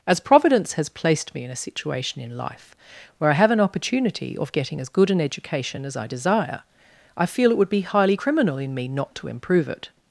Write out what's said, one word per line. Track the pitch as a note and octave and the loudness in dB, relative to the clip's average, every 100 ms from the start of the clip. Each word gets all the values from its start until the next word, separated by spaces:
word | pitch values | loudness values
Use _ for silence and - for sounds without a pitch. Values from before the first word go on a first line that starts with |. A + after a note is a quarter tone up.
| - | 0
As | F3+ | -2
Providence | - C#4+ D#4+ B3 D#3+ | 6 6 8 2 2
has | - D3+ | -4 -6
placed | - E3 D#3 - | -2 0 0 -2
me | C#3 | -12
in | B2 | -12
a | |
situation | B2+ - - - C3 B2+ C3+ | -12 -10 -10 -8 -6 -6 -8
in | A#2+ | -12
life | A#2+ B2+ - - _ - - - _ | -8 -8 -10 -20 _ -20 -20 -20 _
where | D3+ | 2
I | |
have | C#3+ G#3+ | 6 6
an | A3+ | 6
opportunity | G3 - - B3+ A#3+ - - - | 2 0 -4 -2 -2 -4 -10 -6
of | - | -4
getting | D3+ C3 D3 | -4 -4 -8
as | B2+ | -4
good | - G3 | 2 4
an | F#3 | 4
education | C#3+ - - D3 B2+ - | 0 -6 -6 -6 -6 -8
as | C#3 B2+ | -8 -8
I | G#2+ | -8
desire, | B2+ D#3 A3 F3 - _ _ _ _ _ - | -4 0 0 0 -10 _ _ _ _ _ -4
I | F3 | -2
feel | - B3 | 2 2
it | A3 | 4
would | G3 | 2
be | G3+ | 0
highly | F3 G3+ F#3+ | 0 2 2
criminal | G3 C#4 D#4 G#3+ C3+ | 2 0 2 0 0
in | C3+ | -6
me | C3 B2+ | -6 -4
not | C#3 C3+ | -4 -6
to | - - | -8 -12
improve | A#2 - F3+ C#3 | -12 2 2 2
it. | - - _ _ | -8 -14 _ _